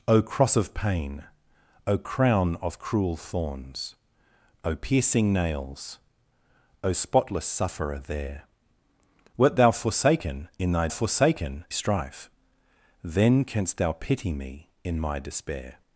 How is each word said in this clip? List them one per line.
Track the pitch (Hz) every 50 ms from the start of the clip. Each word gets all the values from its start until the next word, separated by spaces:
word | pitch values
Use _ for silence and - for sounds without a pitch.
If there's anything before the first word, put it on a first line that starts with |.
| _
O | - 113 110 104
cross | - - - 135 120 -
of | 117 95 - -
pain! | - - 104 95 85 73 69 69 73 - - _ _ _ _ _ _ _ _ _ _ _
O | 101 104 95
crown | - - - - 131 127 113 98 90 85 85 -
of | - 85 - -
cruel | - - - 107 95 87 85
thorns! | 78 - - - 90 82 73 69 67 64 67 65 - - - - _ _ _ _ _ _ _ _ _ _ _ _ _ -
O | 85 80
piercing | 76 - - 135 135 123 - - 120 107 101 98
nails! | 92 87 82 78 71 67 67 69 - - - - _ _ _ _ _ _ _ _ _ _ _ _ _ _ _ _ _
O | - 95 87
spotless | - - - - 131 - - 98 82 -
Sufferer | - - - 95 90 - - 78 73 71 69
there! | 67 - 76 73 71 69 71 71 - _ _ _ _ _ _ _ _ _ _ _ _ _ _ _ _ _ _
Wert | - 123 143 -
thou | 123 123 117
forsaken | 107 - - 113 - - - 135 165 160 - 78 67 67 80 - _
in | - 92 90
thy | 85 85 85
forsaken | 80 - - 117 104 - - 135 160 160 - - 71 69 76 - _
strife? | - - - 107 104 92 71 67 - - - - _ _ _ _ _ _ _ _ _ _ _ _ _ _
Then | - 87 78 98 107 117 127 135
canst | 135 - - 110 95 - - -
thou | 95 82
pity | 78 - - - 135 - - 92
me | 76 69 67 65 67 76 - _ _ _ _
in | 87 82 80
my | 80 76 73 71
despair. | 69 69 - - _ - 73 67 64 64 62 _ _ _ _